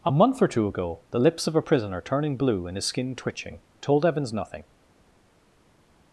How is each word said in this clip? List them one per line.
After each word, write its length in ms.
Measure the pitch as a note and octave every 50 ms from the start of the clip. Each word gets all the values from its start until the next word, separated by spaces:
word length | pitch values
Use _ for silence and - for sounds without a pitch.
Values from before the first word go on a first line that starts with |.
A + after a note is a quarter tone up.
| _
A 80 | -
month 300 | C3+ D3+ G#3 C4 C4 -
or 60 | G3
two 200 | D#3+ - A#2+ G#2+
ago 360 | G2+ - - F2+ E2+ E2+ - _ _
the 80 | - A#2+
lips 260 | B2 E3 E3 - -
of 120 | F3 D#3
a 40 | D#3+
prisoner 400 | D3 - E3 C3 G#2 G2+ F#2 F2
turning 360 | - - C3+ C#3 D3+ D3+ C#3
blue 320 | A#2 C#3 C3 A2 F#2 F2 F2
and 80 | F#2+
his 100 | G2 -
skin 300 | - - - B2+ C3 B2+
twitching 460 | - - A#2+ - - - - - - _ _ _ _
told 260 | - - C#3+ D3 E3+
Evans 260 | E3+ D3 D#3 C#3+ A2+
nothing. 340 | A2+ G#2 F2 - - D2+ - _ _ _ _ _ _ _ _ _ _ _ _ _ _ _ _ _ _ _ _ _ _ _ _ _ _ _ _ _